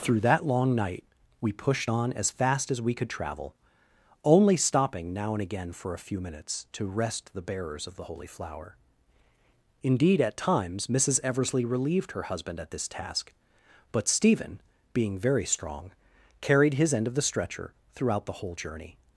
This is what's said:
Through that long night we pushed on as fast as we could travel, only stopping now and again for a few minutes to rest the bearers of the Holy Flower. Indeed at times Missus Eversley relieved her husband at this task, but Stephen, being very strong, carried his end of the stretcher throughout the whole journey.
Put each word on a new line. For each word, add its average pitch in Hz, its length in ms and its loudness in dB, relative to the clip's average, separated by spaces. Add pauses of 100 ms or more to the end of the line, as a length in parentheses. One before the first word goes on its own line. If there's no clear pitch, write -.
Through 113 200 2
that 156 260 4
long 127 260 2
night 101 300 -2 (380)
we 110 100 0
pushed - 400 0
on 120 240 0
as - 180 -2
fast 135 400 0
as 120 100 -2
we 117 120 0
could 117 160 -4
travel, 73 440 -6 (680)
only 190 320 8
stopping 98 560 0
now 104 240 -2
and 104 60 -2
again 90 320 -6
for 90 200 -8
a - 120 -10
few 95 160 -6
minutes 80 500 -10
to 107 140 -6
rest 110 480 -4
the 98 80 -8
bearers 85 440 -6
of 85 120 -14
the 82 80 -10
Holy 78 220 -12
Flower. 80 500 -12 (1040)
Indeed 139 380 4
at 110 160 0
times 101 500 0
Missus 131 340 2
Eversley 127 440 0
relieved 135 480 -2
her 95 180 -6
husband 85 300 -6
at 80 100 -12
this - 160 -8
task, - 460 -8 (580)
but 107 160 0
Stephen, - 540 2 (320)
being 101 260 0
very 123 260 2
strong, 78 460 -6 (480)
carried 143 360 6
his 147 180 2
end 113 120 2
of 120 100 -4
the 143 60 0
stretcher - 520 -4 (200)
throughout 110 320 0
the - 140 -10
whole 87 160 -8
journey. 80 440 -12 (200)